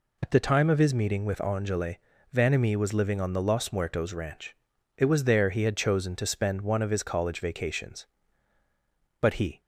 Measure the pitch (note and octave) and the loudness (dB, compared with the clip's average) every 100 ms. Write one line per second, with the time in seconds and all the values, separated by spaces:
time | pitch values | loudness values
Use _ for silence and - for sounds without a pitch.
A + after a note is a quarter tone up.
0 | _ _ - B2+ - C#3 D#3 D3+ D3+ B2+ | _ _ 0 0 4 2 4 4 4 2
1 | G#2 G2+ G#2 F#2+ G2 G2 G2 F2+ E2+ F2 | 0 0 -2 -2 -4 -4 -2 -2 -4 -8
2 | _ _ _ B2+ A#2+ C#3 A#2 G#2 G#2 G#2+ | _ _ _ 0 2 4 2 2 0 0
3 | G2+ G2+ F#2 F#2 F#2+ A#2 - G2+ E2+ E2+ | 0 -2 -2 0 0 0 -2 -4 -4 -4
4 | E2+ F2 D#2+ - - _ _ _ _ - | -6 -6 -10 -12 -18 _ _ _ _ 0
5 | C3+ D#3 B2+ A2 G2 G2 A2 G#2 A2+ G2 | 2 4 4 4 4 2 -2 0 0 0
6 | F#2+ F2+ G2+ - G2 G2 G2+ A2 G#2+ G#2+ | -2 -6 -6 -2 -2 -2 -2 -2 0 -2
7 | - F2 F2 E2 F2 - F2+ - - - | -2 -2 -2 -2 -6 -4 -6 -6 -10 -16
8 | - _ _ _ _ _ _ _ _ _ | -20 _ _ _ _ _ _ _ _ _
9 | _ _ A#2 - F#2 - | _ _ 0 0 -4 -4